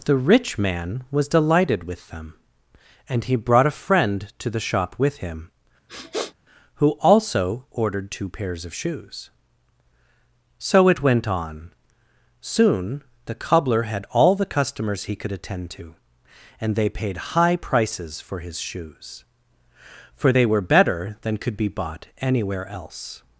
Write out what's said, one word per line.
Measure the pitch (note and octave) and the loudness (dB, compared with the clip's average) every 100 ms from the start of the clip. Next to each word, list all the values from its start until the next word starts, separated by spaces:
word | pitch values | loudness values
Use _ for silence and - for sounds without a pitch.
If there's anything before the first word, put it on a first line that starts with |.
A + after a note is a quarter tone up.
The | - | 2
rich | C#3 C3 B3 B3+ - | 0 4 4 4 -2
man | G2+ F2 F2 A#2+ B2+ | -2 -2 -4 -8 -4
was | C#3+ C#3+ | -2 2
delighted | E3 D#3 E3 F#3 G2+ | 2 4 2 2 -2
with | F2 E2+ - | -4 -12 -12
them, | E2 D#2+ - _ _ _ _ _ _ - | -14 -14 -18 _ _ _ _ _ _ -6
and | B2 | -4
he | - | 0
brought | B2+ A2+ A#2+ C#3+ | -2 4 6 6
a | - | -2
friend | - F#3+ A2+ G2+ G2+ _ | 0 2 2 -2 -6 _
to | A#2+ | -6
the | A2 | -4
shop | - G#2 F2+ - | -2 -2 -2 -2
with | C#3+ - | -2 -2
him, | F2 D#2+ E2 _ _ _ _ - - - - _ _ _ _ | -10 -10 -14 _ _ _ _ -20 -8 -8 -8 _ _ _ _
who | _ D3 - | _ 2 4
also | D#3+ G#3+ A3 G#2 F2+ A#2+ _ | 6 6 4 -2 -2 -4 _
ordered | - A2 G2 G2 | -2 -2 -2 -8
two | - G2 | -8 -8
pairs | - G2 F2 E2+ | -6 -6 -6 -10
of | |
shoes. | - E3+ C#3 - - - _ _ _ _ _ _ _ _ _ _ _ _ _ | -8 -6 -8 -12 -18 -18 _ _ _ _ _ _ _ _ _ _ _ _ _
So | - G3 F#3 | 2 6 6
it | F3 | 4
went | C#3 A#2+ A2 | 4 2 0
on. | F2+ D#2+ D#2 E2 _ _ _ _ _ _ _ | -4 -4 -12 -16 _ _ _ _ _ _ _
Soon | - - A3+ G#2 F2+ C#3+ _ _ | -6 4 4 4 -2 -8 _ _
the | - | -12
cobbler | A2+ - E3+ C3+ A#2 | -10 2 2 4 0
had | A2 G#2+ - | 0 -6 -2
all | A#2+ D3 | 4 4
the | G3 | 4
customers | G3 C#3+ C3+ - A2 G2 | -2 -2 -2 -4 -4 -4
he | - | -6
could | G#2 - | -6 -6
attend | G2 - F#2+ F2 | -8 -6 -8 -8
to, | - E2 - _ _ _ - - _ | -12 -16 -18 _ _ _ -20 -20 _
and | A2+ | -2
they | G#2 G#2+ | 2 0
paid | - G#2+ F2+ - | 0 -6 -6 -2
high | E3 E3+ F3 | 2 2 0
prices | - B2+ A2+ - E2 D2+ | 0 0 0 -4 -10 -12
for | - F#2 | -10 -10
his | E2+ E2 | -8 -10
shoes, | - F#2 D#2+ - - - _ _ _ _ _ _ - - - | -10 -10 -12 -14 -20 -20 _ _ _ _ _ _ -20 -20 -20
for | _ C3+ | _ 2
they | B2+ A#2+ | 4 4
were | G#2+ | 2
better | F#2 D#3+ F#3 F2 F#2+ G#2 | 4 4 4 0 -6 -6
than | A2 G#2+ | -6 -4
could | - G2+ | -4 -2
be | G#2+ | -4
bought | F#2+ E2 D#2+ - _ | -2 -6 -8 -16 _
anywhere | C3+ B2+ G2+ F#2+ F#2 | -2 0 0 -4 -6
else. | G2+ D#2+ - - - _ | -12 -12 -16 -16 -18 _